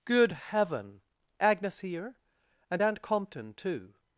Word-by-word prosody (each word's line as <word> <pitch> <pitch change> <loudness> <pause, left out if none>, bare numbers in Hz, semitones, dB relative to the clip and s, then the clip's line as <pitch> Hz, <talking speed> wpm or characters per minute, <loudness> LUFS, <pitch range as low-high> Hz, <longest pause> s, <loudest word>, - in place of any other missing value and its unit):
Good 240 -1 +7
Heaven! 100 - -2 0.4
Agnes 205 -2 +3
here? 190 +6 -7 0.6
and 180 +3 +2
aunt 210 0 +3
Compton, 195 - -3
too! 105 - -6
200 Hz, 115 wpm, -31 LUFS, 135-215 Hz, 0.6 s, Good